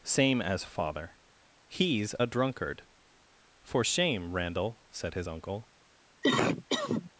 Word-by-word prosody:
Same 135 -3 +5
as 95 -3 -1
father. - - -5 0.5
He's 105 - +1
a 120 - +4
drunkard," 125 +2 -2 0.8
"For - - +1
shame, 130 - +3
Randall," 90 +5 -2
said - - -6
his 90 -1 -4
uncle. 95 +6 -8
105 Hz, 100 wpm, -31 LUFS, 90-130 Hz, 0.8 s, Same